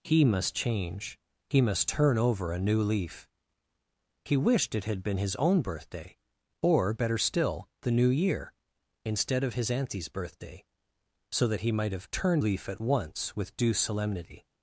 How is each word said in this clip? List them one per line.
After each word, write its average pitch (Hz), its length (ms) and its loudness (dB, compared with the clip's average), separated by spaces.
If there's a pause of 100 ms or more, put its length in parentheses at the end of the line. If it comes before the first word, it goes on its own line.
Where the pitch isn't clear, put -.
He 156 220 4
must 98 300 2
change. 101 640 -4 (300)
He 139 120 4
must 107 280 0
turn 147 300 2
over 101 360 0
a 90 60 -2
new 104 220 2
leaf. 104 460 -2 (960)
He 147 140 0
wished 196 360 2
it 104 120 -2
had 98 180 -4
been 101 140 0
his 95 180 -2
own 175 260 2
birthday, 82 560 -8 (440)
or, 113 320 4
better 113 240 0
still, 98 500 -2 (140)
the 120 100 -2
New 120 180 4
Year, 135 440 -2 (500)
instead 127 400 -2
of 127 120 -2
his 123 160 -2
auntie's 123 380 -4
birthday, 90 540 -10 (680)
so - 160 2
that 107 140 0
he 113 100 0
might 107 200 0
have 92 200 -8
turned 175 320 2
leaf 104 300 0
at 98 120 -8
once 113 560 -4
with 101 200 -6
due 117 180 2
solemnity. 104 720 -4 (160)